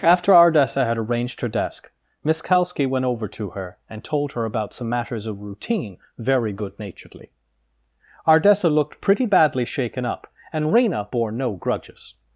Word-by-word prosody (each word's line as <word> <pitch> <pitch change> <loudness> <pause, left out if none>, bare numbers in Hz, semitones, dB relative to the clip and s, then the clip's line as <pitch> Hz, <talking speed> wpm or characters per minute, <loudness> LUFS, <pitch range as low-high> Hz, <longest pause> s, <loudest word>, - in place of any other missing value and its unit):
After 180 +3 +5
Ardessa 155 -7 +6
had 115 -1 -1
arranged 120 +2 -3
her 120 - -1
desk, 110 -1 -3 0.3
Miss 160 +1 +2
Kalski 180 -6 +2
went 130 0 -1
over 120 -4 -2
to 105 -2 -7
her 95 -1 -8
and 110 0 -11
told 145 -2 -2
her 115 -3 -3
about 110 -1 -4
some 120 -1 -5
matters 120 -2 -3
of 105 -2 -7
routine 105 - -4 0.2
very 120 -3 0
good 100 -1 -7
naturedly. 100 -4 -12 1.0
Ardessa 175 +3 +6
looked 150 -1 -1
pretty 205 +5 +2
badly 155 - +3
shaken 125 -1 -4
up, - - -6 0.2
and 155 0 -1
Rena 205 - +2
bore 115 -3 -1
no 120 0 -2
grudges. 95 - -6
125 Hz, 165 wpm, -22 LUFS, 110-160 Hz, 1.0 s, Ardessa